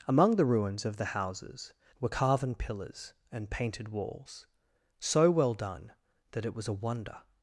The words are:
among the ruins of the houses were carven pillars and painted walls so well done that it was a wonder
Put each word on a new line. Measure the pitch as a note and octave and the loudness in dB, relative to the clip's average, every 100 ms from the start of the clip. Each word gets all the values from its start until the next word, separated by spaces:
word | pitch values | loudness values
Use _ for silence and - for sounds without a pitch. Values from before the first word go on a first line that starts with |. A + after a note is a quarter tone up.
| - | 4
among | C3+ G3 | 6 6
the | A3 | 6
ruins | C3+ A2+ G2+ G2 | 4 4 2 -2
of | G#2+ G#2 | -4 -4
the | |
houses | G#2 G#2 F#2+ F#2 - - - _ _ _ | -4 -2 -4 -6 -14 -14 -16 _ _ _
were | B2 | -4
carven | - C3 C3+ B2+ | 2 4 4 0
pillars | A#2+ - G#2 D#2+ - - _ _ | -4 -6 -6 -8 -12 -18 _ _
and | A#2+ G#2 | -10 -6
painted | - A#2+ G#2 G#2+ | -4 -4 -4 -6
walls | G#2+ F#2+ - - - - _ _ _ _ _ | -6 -6 -8 -14 -20 -20 _ _ _ _ _
so | - D#3 E3+ | 0 6 6
well | E3 B2+ | 6 2
done | A2 G2+ F2+ G#2+ _ _ _ _ | 0 -6 -8 -14 _ _ _ _
that | A#2 | -6
it | G#2+ | -4
was | A2+ G#2 | -4 -6
a | |
wonder | G2 A2+ A#2+ G2+ - _ _ | -4 -4 -4 -8 -14 _ _